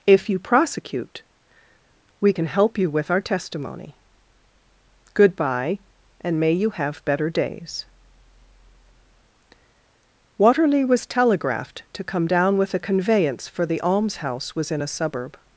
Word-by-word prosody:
If 195 +1 +7
you 190 -2 0
prosecute, 255 - 0 1.0
we 200 0 +4
can 165 -4 -2
help 205 +7 +2
you 185 -5 +1
with 150 +1 -2
our 180 +2 +3
testimony. 190 -2 -7 1.2
Goodbye, 170 -4 +3 0.4
and 170 -2 -2
may 160 0 +3
you 210 +6 +1
have 145 -4 -5
better 150 +2 0
days!" 165 0 -4 2.5
Watterly 275 +6 +5
was 250 -2 +2
telegraphed 240 -7 0
to 195 - -8
come 180 -3 -2
down 180 +3 +3
with 195 0 0
a - - +1
conveyance 190 - 0
for 175 - -2
the 165 -1 -3
almshouse 175 - -2
was 160 0 -4
in 150 -2 -2
a 145 - -4
suburb. 145 -5 -5
180 Hz, 125 wpm, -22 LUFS, 160-205 Hz, 2.5 s, If